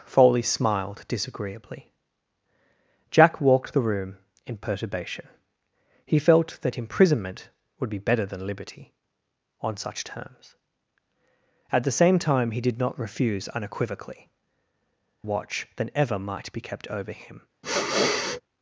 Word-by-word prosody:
Foley 125 -2 +6
smiled 100 -3 -1
disagreeably. 105 -3 -7 1.2
Jack 160 0 +7
walked 130 -2 +4
the 140 - +3
room 100 -4 -3 0.3
in 120 - -8
perturbation. 100 -4 -6 0.8
He 155 - +3
felt 165 +1 +4
that 125 - -2
imprisonment 115 - +2 0.3
would - - -3
be 105 -2 -5
better 110 +1 +1
than 95 -1 -9
liberty, 100 -1 -10 0.7
on 110 -2 -4
such - - -6
terms. - - -14 1.2
At 125 - +3
the 140 - 0
same 175 +7 +6
time 130 -8 +1
he 120 +2 -4
did 125 -2 0
not 125 0 -2
refuse 110 -3 -2
unequivocally, 105 -1 -7 0.9
watch - - -4
than - - -4
ever 130 -9 +1
might 100 0 -8
be - - -8
kept - - -10
over - - -6
him. - - -18
115 Hz, 120 wpm, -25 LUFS, 100-130 Hz, 1.2 s, Jack